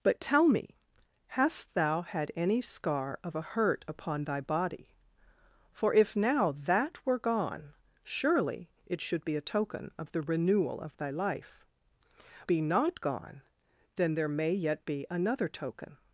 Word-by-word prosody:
But - - +4
tell 290 +3 +6
me, - - +3 0.5
hast 270 +5 0
thou 160 -1 +3
had 165 -4 -4
any 190 +8 +2
scar 145 - -3
of 170 -3 -7
a 155 - -3
hurt 220 +6 +1
upon 155 -1 -4
thy 140 -1 -3
body? 160 +6 -3 0.8
For 215 - +1
if 215 0 +6
now 210 - +4
that 180 - 0
were 255 -1 +2
gone, 200 -10 -2 0.3
surely 290 - +1 0.2
it 175 -2 -3
should 165 0 -2
be 155 - -2
a 150 - -4
token 210 0 -2
of 160 -2 -9
the 165 - -1
renewal 170 +5 +2
of 155 -3 -11
thy 145 -2 -4
life. 190 +7 -4 0.8
Be 170 -3 +3
not 210 - +2
gone, - - -5 0.5
then 175 -5 +2
there 155 -1 0
may 155 +3 0
yet 155 -5 -1
be 145 -3 -4
another 185 +9 0
token." - - -10
170 Hz, 155 wpm, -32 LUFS, 155-215 Hz, 0.8 s, tell